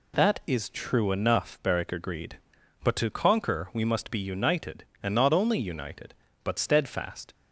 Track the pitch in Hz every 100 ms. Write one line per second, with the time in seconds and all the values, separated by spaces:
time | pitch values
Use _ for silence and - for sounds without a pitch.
0 | _ - 180 - - 123 - - - 123
1 | 104 95 110 117 - - 98 87 85 87
2 | 95 82 82 - _ _ _ _ 127 -
3 | 113 - 180 220 - 80 90 113 113 110
4 | - 107 95 95 123 175 - 78 - _
5 | 101 107 139 165 226 208 95 80 73 71
6 | - - _ _ - - - 151 147 -
7 | - - - _ _